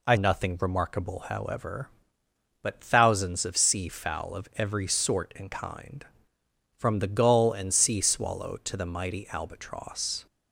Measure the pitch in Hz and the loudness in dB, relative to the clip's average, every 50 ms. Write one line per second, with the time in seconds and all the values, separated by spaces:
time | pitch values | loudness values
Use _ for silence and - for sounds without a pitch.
0 | _ 131 123 104 95 98 92 - - 92 87 87 95 92 92 92 87 - - 104 | _ 4 2 4 6 2 2 2 0 -4 -2 0 -2 0 2 0 -2 0 -2 -6
1 | 87 90 92 - - - 104 104 104 - - - - 85 92 117 139 - _ _ | -4 -4 -8 -8 -8 -6 -6 -6 -4 -6 -6 -6 -8 -8 -8 -8 -10 -12 _ _
2 | _ _ _ _ _ _ _ _ _ _ _ _ - 104 - - - - - 120 | _ _ _ _ _ _ _ _ _ _ _ _ -8 -8 -8 -8 -2 4 6 8
3 | 117 113 110 95 98 90 87 - - 90 - - - - - 104 90 82 - - | 8 8 6 4 0 -2 -4 -4 -4 -2 2 2 2 2 2 0 -4 -6 -8 -6
4 | - 85 78 78 80 85 92 95 - - _ - 110 101 107 104 95 92 - - | -4 -4 -4 -4 -6 -6 -8 -8 -10 -8 _ -4 -2 -2 0 -2 0 0 0 0
5 | - - 113 92 82 - - - 98 95 - - - - - - - - - 143 | 2 2 0 0 -2 -6 -10 -14 -12 -10 -10 -8 -8 -8 -10 -12 -14 -14 -16 -16
6 | - - _ _ _ _ _ _ _ _ _ _ _ _ _ _ - 117 107 101 | -16 -18 _ _ _ _ _ _ _ _ _ _ _ _ _ _ 0 0 2 2
7 | 101 101 101 117 117 120 120 117 113 117 123 101 95 95 - - - - 113 98 | -2 0 2 4 6 8 8 8 6 4 2 0 -4 0 2 2 2 2 2 0
8 | 90 - - - - 87 92 92 92 90 95 - _ - - 95 90 87 85 85 | 0 0 0 0 -2 -4 -4 -6 -6 -8 -8 -8 _ -8 -6 -4 -6 -4 -4 -6
9 | 92 92 90 95 101 - - 80 82 82 - - - - - - - - - - | -6 -4 -6 -8 -8 -8 -8 -8 -8 -8 -10 -16 -12 -12 -10 -10 -10 -10 -8 -6
10 | - - - - - _ _ _ _ _ | -4 -4 -4 -6 -8 _ _ _ _ _